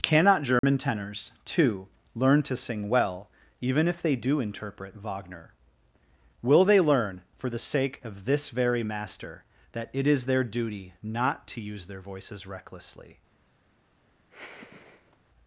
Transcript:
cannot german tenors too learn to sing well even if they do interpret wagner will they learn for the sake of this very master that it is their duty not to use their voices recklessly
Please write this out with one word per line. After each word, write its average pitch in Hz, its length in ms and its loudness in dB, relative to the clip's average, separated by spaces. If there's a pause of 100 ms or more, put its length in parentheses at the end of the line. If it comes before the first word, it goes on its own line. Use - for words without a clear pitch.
cannot 165 420 6
german 131 340 4
tenors 104 540 -4 (140)
too 104 420 0 (280)
learn 135 280 4
to 127 140 -4
sing 104 320 -6
well 104 400 0 (320)
even 131 260 2
if 175 140 -2
they 151 140 2
do 127 240 0
interpret 101 560 -8
wagner 95 560 -10 (920)
will 147 240 6
they 196 160 6
learn 117 400 2 (160)
for 131 120 -4
the 117 100 -4
sake 131 440 -2
of 98 220 -10
this 139 240 0
very 123 340 0
master 107 600 -8 (300)
that 117 200 -6
it 135 140 0
is 139 180 4
their 131 180 2
duty 107 580 -6
not 117 460 -2
to - 140 -8
use 104 240 -10
their 95 160 -12
voices 95 460 -10
recklessly 90 680 -14 (2250)